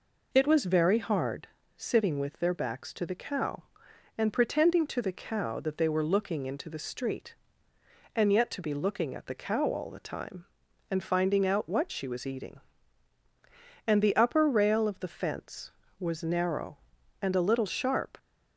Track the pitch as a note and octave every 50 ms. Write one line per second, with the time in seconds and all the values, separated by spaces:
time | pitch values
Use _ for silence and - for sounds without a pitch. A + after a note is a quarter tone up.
0 | _ _ _ _ _ _ _ C4 C4+ C#4 D#4 D4 - F3+ F3 F3 E3 F3 G#3 A#3
1 | G#3+ - A3 F3+ C#3 A#2+ A2 - - - _ _ _ _ _ - - - - A3+
2 | G#3+ F3+ D3 C#3 C#3 C#3+ - _ E3+ F3 F3 - C#3 A#2+ A#2 - - - - -
3 | F3 E3 F3+ - - - C#4+ C4+ F3+ - - - - _ _ _ - - - -
4 | _ _ _ - A3 A3 - - A#3+ A#3 - D4+ D#4 F4 E4+ E4+ D#4 - - B3
5 | G#3 F#3+ F3+ - - - A3 G#3+ D#3 A2+ A#2 A#2+ C#3+ D#3 C#3+ - D#3+ D#3+ D3+ D#3
6 | D3+ D#3 F#3 G#3 - - E3+ D3 C3+ C3 C#3 C#3+ - E3 D#3+ D#3 - - - -
7 | B3+ A3 C#3 - _ - - _ _ _ _ _ _ _ _ _ _ _ _ -
8 | - - _ A#3 G#3+ G3+ G3 G#3+ A#3+ - - - E3 D#3 C#3+ C#3+ D3+ G3 - -
9 | E3+ C3+ B2+ B2 - - C3 - - - G3 C4 D4+ - - G2+ - - - -
10 | _ - - E2 - - - F3+ F3 _ _ _ _ _ _ _ _ _ F#3+ F#3
11 | - - F#3 F#3 F#3 G3 G3+ G3 G3 F#3 G3 G#3 - - F3+ B3 F4 - - -
12 | - B2+ B2 B2 - C3+ C3+ C3 - D#2 - C3+ _ _ _ _ _ _ _ _
13 | _ _ _ _ _ _ _ _ _ _ _ - - - - - _ - G#3+ G#3
14 | G3+ G#3+ - - A#3 A#3+ - D#4 D#4 D4+ B3 G#3+ G3+ G#3 G#3+ A3 A3 G#3+ F#3+ _
15 | - F3 - - - D#3+ C#3 C#3+ _ - - - - - _ _ _ _ _ _
16 | F#3+ E3+ E3 E3 - D#3+ E3+ F3 F3 F3 D#3 - - F2+ D3 _ _ _ _ _
17 | _ _ _ _ - F#3+ F3+ F#3 F3 F#3 A3+ B3 G#3+ F3+ - - - B3+ C4+ -
18 | - _ - - _ _ _ _ _ _ _